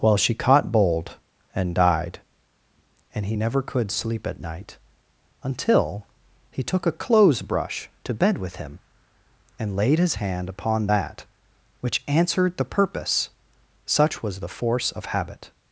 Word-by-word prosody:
Well, 110 -2 +5
she 115 - +4
caught 130 +5 +4
bold 90 -8 +2 0.4
and 90 -2 -2
died, 85 -1 +2 0.9
and 105 -2 -4
he 110 - -2
never 115 +5 0
could 120 -6 -2
sleep 115 -1 -3
at - - -5
night 85 +3 -10 0.7
until 130 - +1 0.4
he 130 - -4
took 185 +4 -2
a 170 - +3
clothes 195 - +5
brush - - -4
to 125 - -3
bed 195 - +2
with 90 -1 -7
him, 70 -3 -11 0.8
and 105 -3 -4
laid 125 +11 +3
his 175 -1 +2
hand 90 -3 -4
upon 105 +3 -2
that, 105 -4 -1 0.5
which 125 - -1
answered 175 +4 +2
the - - +1
purpose 200 -2 0 0.6
such 150 +1 +3
was 100 -4 -5
the - - -6
force 120 +1 -1
of - - -9
habit." - - -5
110 Hz, 150 wpm, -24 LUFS, 95-145 Hz, 0.9 s, Well